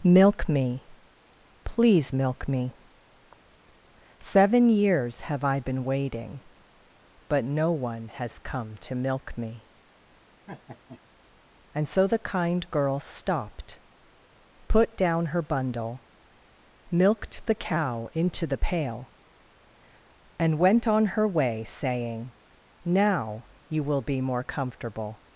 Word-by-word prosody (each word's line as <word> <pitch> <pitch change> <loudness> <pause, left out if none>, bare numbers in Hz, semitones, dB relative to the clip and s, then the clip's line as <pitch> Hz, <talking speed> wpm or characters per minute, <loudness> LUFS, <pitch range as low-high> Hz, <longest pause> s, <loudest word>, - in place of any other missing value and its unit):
Milk 190 +2 +7
me! 130 -3 0 0.8
Please 215 - +4
milk 130 -1 -2
me! 130 -2 -2 1.5
Seven 215 +5 +6
years 190 - +3
have 145 -3 -5
I 140 -1 +2
been 130 0 -4
waiting, 135 -2 -4 0.9
but - - +2
no 155 +5 +1
one 120 -7 -4
has 120 -5 -6
come 110 -5 -8
to 130 - -7
milk 130 +1 -4
me!" 115 -1 -9 2.1
and 150 0 -1
So 190 +4 +4
the 230 - +2
kind 180 -5 -2
girl 140 -3 +1
stopped, - - -5 0.9
put 225 +1 +3
down 170 -2 +2
her 170 +2 -1
bundle, 130 -5 -4 0.9
milked 195 +5 +2
the 220 - +2
cow 135 - -3
into 165 0 0
the 135 - -2
pail, 130 -9 -4 1.3
and 160 -2 +2
went 210 +7 +5
on 215 0 +5
her 215 0 +4
way, 125 - 0
saying: 120 -1 -4 0.5
"Now 175 - +1 0.2
you 155 -2 -2
will 140 -1 0
be 135 -2 -2
more 125 -1 -2
comfortable." 110 -6 -6
140 Hz, 110 wpm, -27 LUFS, 125-180 Hz, 2.1 s, Milk